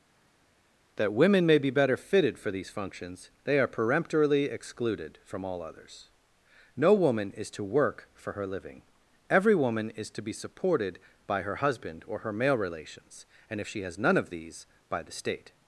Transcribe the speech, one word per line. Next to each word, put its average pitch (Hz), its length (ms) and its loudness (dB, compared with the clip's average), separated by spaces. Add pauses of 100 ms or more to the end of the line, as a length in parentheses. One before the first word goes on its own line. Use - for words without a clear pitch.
(960)
That 104 180 0
women 175 340 6
may 156 100 8
be 135 140 2
better 131 240 4
fitted 156 420 2
for 107 140 -4
these 95 180 -6
functions, 90 640 -10 (140)
they 143 120 2
are 127 80 4
peremptorily 143 760 2
excluded 107 800 -4
from 95 200 -8
all 90 180 -6
others. - 480 -16 (680)
No 165 180 6
woman 117 380 2
is 107 200 -10
to 107 120 -8
work 107 500 0
for - 200 -10
her 101 120 -6
living. 78 380 -10 (440)
Every 196 280 4
woman 113 360 0
is 107 200 -10
to 117 100 -10
be 104 100 -8
supported 107 680 -4 (260)
by 98 160 -2
her 95 140 -4
husband 110 500 -4
or 104 140 -8
her 113 120 -6
male 123 260 0
relations, 85 680 -10 (240)
and 104 100 -6
if 98 80 -8
she 107 140 -8
has 90 160 -8
none 151 200 2
of 90 120 -2
these, 82 380 -14 (200)
by 87 140 -4
the 76 100 -16
State. - 420 -8 (140)